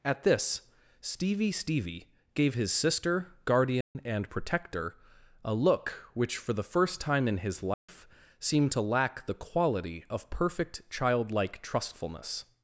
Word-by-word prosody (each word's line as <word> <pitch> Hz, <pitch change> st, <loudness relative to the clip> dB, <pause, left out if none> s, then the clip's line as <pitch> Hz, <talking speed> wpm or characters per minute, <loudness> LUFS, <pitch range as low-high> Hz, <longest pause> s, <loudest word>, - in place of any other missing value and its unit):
At -, -, -1 dB
this -, -, +3 dB, 0.3 s
Stevie 205 Hz, +3 st, 0 dB
Stevie 130 Hz, -, -2 dB, 0.2 s
gave 145 Hz, -2 st, +3 dB
his 110 Hz, -6 st, +2 dB
sister, 175 Hz, +3 st, +3 dB
guardian 130 Hz, +1 st, +2 dB
and 105 Hz, -5 st, -3 dB
protector -, -, -4 dB, 0.5 s
a 110 Hz, -, -2 dB
look, 110 Hz, -, +3 dB, 0.2 s
which 120 Hz, 0 st, 0 dB
for 120 Hz, -, -3 dB
the 105 Hz, -1 st, -2 dB
first 185 Hz, -, +1 dB
time 140 Hz, -4 st, +2 dB
in 105 Hz, -3 st, +1 dB
his 95 Hz, -2 st, -3 dB
life -, -, -6 dB, 0.3 s
seemed 145 Hz, -3 st, +4 dB
to 120 Hz, -, +3 dB
lack 125 Hz, +4 st, 0 dB
the -, -, -2 dB
quality 90 Hz, -, -1 dB
of -, -, -6 dB
perfect 175 Hz, -1 st, -2 dB
childlike 115 Hz, -6 st, 0 dB
trustfulness. -, -, -4 dB
130 Hz, 140 wpm, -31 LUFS, 110-170 Hz, 0.5 s, seemed